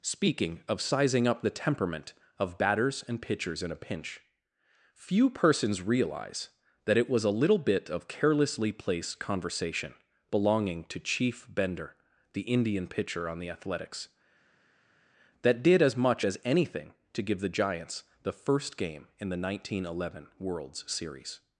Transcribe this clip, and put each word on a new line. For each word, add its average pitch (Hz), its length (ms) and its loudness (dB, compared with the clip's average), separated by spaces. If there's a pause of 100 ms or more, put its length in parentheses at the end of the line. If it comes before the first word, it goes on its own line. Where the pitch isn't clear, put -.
Speaking 98 640 0
of 104 140 0
sizing 131 460 2
up 120 140 2
the 107 100 0
temperament 87 600 -2 (260)
of 90 180 -2
batters 107 460 2
and 117 180 -6
pitchers 85 400 -4
in 87 100 -6
a 80 40 -6
pinch, - 480 -10 (720)
few 233 340 2
persons 120 540 2
realize 82 680 -2 (360)
that 104 120 4
it 117 100 4
was 120 160 2
a 104 160 2
little 180 200 6
bit 107 320 0
of 82 160 -6
carelessly 147 640 2
placed - 480 -4
conversation 85 760 -4 (380)
belonging 101 540 2
to - 140 -10
"Chief" - 480 -2
Bender, 92 480 -4 (380)
the 101 80 -4
Indian 107 460 0
pitcher 85 420 -4
on 82 80 -6
the 87 120 -8
Athletics, - 600 -8 (1300)
that 123 220 4
did 180 180 8
as 127 140 4
much 123 280 2
as 95 220 0
anything 123 480 0 (220)
to 113 80 -2
give 98 180 -2
the 98 80 -2
Giants 90 560 -2 (200)
the 95 100 -2
first - 420 -2
game 78 320 -8 (100)
in 101 120 -6
the 90 80 -4
nineteen 95 480 -4
eleven 85 420 -8 (100)
world's 85 540 -8
series. 71 480 -10 (200)